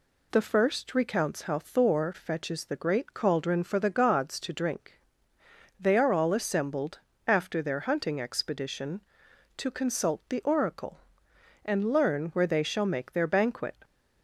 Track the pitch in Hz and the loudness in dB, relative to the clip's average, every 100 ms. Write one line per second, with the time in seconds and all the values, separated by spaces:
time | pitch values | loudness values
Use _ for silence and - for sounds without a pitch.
0 | _ _ _ 226 - 214 247 - - 254 | _ _ _ 0 2 2 2 0 -2 -2
1 | 247 196 151 - - 156 - 254 247 151 | 0 0 -2 -4 -4 -6 -2 2 4 2
2 | 160 - - 165 - 165 - 143 160 202 | 0 -6 -6 -6 -4 -8 -6 -4 0 0
3 | - - 208 165 170 175 175 202 202 185 | -2 0 2 2 2 -2 0 0 0 2
4 | 247 156 135 - - 156 170 - - _ | 2 2 -2 -8 -10 -4 -4 -4 -12 _
5 | _ _ _ _ _ - - _ 190 202 | _ _ _ _ _ -20 -20 _ 2 4
6 | 277 175 165 208 - 170 143 139 143 - | 4 2 2 0 0 -2 -2 -4 -6 -8
7 | _ _ - 196 185 165 147 139 190 302 | _ _ 2 2 2 -4 -2 -2 -2 -2
8 | 165 147 120 - - 143 135 - 139 190 | -2 -4 -4 -6 -6 -6 -6 -6 -6 -8
9 | _ _ _ _ _ - 262 - 262 - | _ _ _ _ _ -8 -8 -2 -4 0
10 | 180 151 _ 254 - 311 202 - - - | -2 -2 _ -4 0 0 0 -4 -12 -14
11 | _ _ _ _ _ _ - 202 208 294 | _ _ _ _ _ _ -4 -2 2 2
12 | 254 143 160 180 180 156 151 220 202 135 | 2 0 -2 0 2 2 0 0 0 -2
13 | - 175 165 190 226 - - _ - _ | -4 -2 2 2 2 -2 -10 _ -20 _
14 | _ _ | _ _